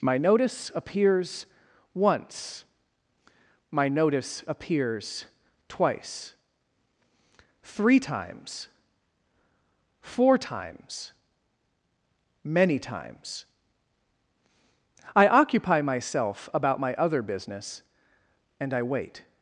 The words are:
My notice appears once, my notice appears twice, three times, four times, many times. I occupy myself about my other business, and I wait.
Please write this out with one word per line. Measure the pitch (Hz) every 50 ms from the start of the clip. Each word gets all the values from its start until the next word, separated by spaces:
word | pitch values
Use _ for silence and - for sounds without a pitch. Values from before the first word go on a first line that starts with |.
My | - 131 127
notice | 131 151 185 214 233 262 240 - - - - -
appears | 165 - - - 196 202 196 190 185 175 156 - - - _ _ _ _ _ _ _ _ _ _
once, | 175 196 208 165 117 - - - - - - - - - _ _ _ _ _ _ _ _ _ _ _ _ _ _ _ _ _ _ _ _ _
my | - 147 139
notice | 139 139 151 160 156 143 135 120 - - - -
appears | - 147 _ - - 175 147 131 117 113 104 - - - - - - _ _ _ _ _ _ _
twice, | _ - - 185 143 - - - - - - - - _ _ _ _ _ _ _ _ _ _ _ _ _ _ _ _ _ _ _ _ _ - _ _ _ _
three | _ - - - 208 233 262 262
times, | 269 - 139 101 90 87 - - - - - - - - _ _ _ _ _ _ _ _ _ _ _ _ _ _ _ _ _ _ _ _ _ _ _ _ _ _
four | - - - - 247 262 262 240
times, | - - 127 101 90 82 - - - - - - - - _ _ _ _ _ _ _ _ _ _ _ _ _ _ _ _ _ _ _ _ _ _ _ _ _ _ _
many | 147 156 175 190 180 147 123
times. | - - 113 85 64 60 58 - _ - - - - _ _ _ _ _ _ _ _ _ _ _ _ _ _ _ _ _ _ _ _ _ _ _ _ _ _ _ _ _ _ _ - - -
I | 202 202
occupy | - 226 254 302 - - 214 - 185 175 151
myself | 147 143 131 123 117 - - 143 117 101 98 - - - -
about | 151 135 139 135 -
my | 135 127 127
other | - 160 175 156 135
business, | 110 98 101 95 - - 101 101 - - - - _ _ _ _ _ _ _ _ _ _ _ _ _ _ _ _
and | 143 135
I | 131 123 120
wait. | 123 139 123 87 - - - - _ _ _